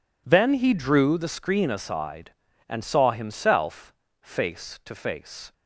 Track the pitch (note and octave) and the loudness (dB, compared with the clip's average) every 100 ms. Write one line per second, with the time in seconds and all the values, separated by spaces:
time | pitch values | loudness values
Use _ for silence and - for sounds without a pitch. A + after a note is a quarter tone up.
0 | _ _ B2+ E3+ B3 C#4 B3+ G3 B2+ D3 | _ _ 4 4 4 2 2 0 4 4
1 | C3+ E3 D#3+ - - G3 D#3+ G2 - E2 | 4 0 -4 -8 -2 0 0 -4 -6 -6
2 | D2+ D#2 E2+ _ _ _ _ A2+ - D3+ | -6 -10 -18 _ _ _ _ -10 0 2
3 | C3 A2+ G#2+ - A3 G3 D#2 - - _ | 4 2 -10 -2 2 2 0 -10 -20 _
4 | _ _ - - F#2 E2+ - - - A2+ | _ _ -8 -4 -4 -6 -16 -18 -16 -10
5 | A#2 D#2 - - - _ | -8 -8 -12 -20 -20 _